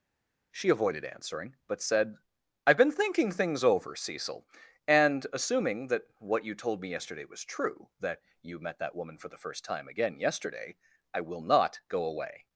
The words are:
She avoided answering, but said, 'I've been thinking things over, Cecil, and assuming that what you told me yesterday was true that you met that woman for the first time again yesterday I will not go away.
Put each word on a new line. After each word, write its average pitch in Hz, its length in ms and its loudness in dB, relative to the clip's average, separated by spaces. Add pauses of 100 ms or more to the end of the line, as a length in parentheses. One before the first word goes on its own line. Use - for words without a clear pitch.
(520)
She - 160 0
avoided 101 360 2
answering, 80 520 -10 (100)
but 104 160 -2
said, 110 340 2 (500)
'I've 147 100 8
been 285 160 6
thinking 349 400 0
things 165 320 0
over, 92 320 4
Cecil, - 500 -8 (400)
and 147 460 4
assuming 135 560 0
that 120 180 0 (140)
what 107 240 0
you 107 100 -6
told 107 260 -4
me 92 100 -8
yesterday 78 340 -8
was - 200 -14
true - 460 -6 (100)
that 85 200 -4 (220)
you 85 180 -12
met 80 180 -8
that - 160 -6
woman 82 240 -10
for 90 100 -14
the - 100 -16
first - 260 -10
time 73 240 -8
again 85 300 -2
yesterday 65 580 -2 (380)
I 98 60 0
will 82 220 -6
not 98 460 4
go 90 160 0
away. 78 520 -6